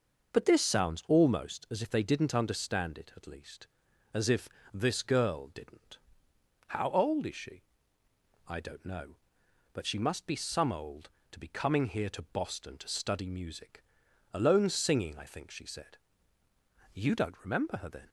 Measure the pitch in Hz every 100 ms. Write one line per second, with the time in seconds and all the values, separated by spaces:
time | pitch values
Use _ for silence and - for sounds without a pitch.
0 | _ _ _ 226 - 339 - 107 87 82
1 | - 160 156 90 67 - - 107 117 113
2 | 104 143 151 120 110 101 - 101 87 78
3 | - - - 69 - - - _ _ _
4 | _ 110 110 117 - - - 98 123 -
5 | - 131 113 76 69 - - - _ -
6 | _ - _ _ _ _ _ - 127 175
7 | 262 311 135 - - 90 _ _ _ _
8 | _ _ _ _ - 85 82 73 - 90
9 | 71 - _ _ _ _ _ - - 104
10 | 123 180 - 143 - - 151 82 76 73
11 | - _ _ - - - 135 151 123 110
12 | 101 - 82 - 90 - 69 67 - -
13 | - 98 92 92 85 - - - _ _
14 | _ _ _ 87 123 196 202 - - 139
15 | 85 76 73 - 69 - - - - -
16 | _ _ _ _ _ _ _ _ - -
17 | 120 - 95 - 92 156 311 107 87 69
18 | -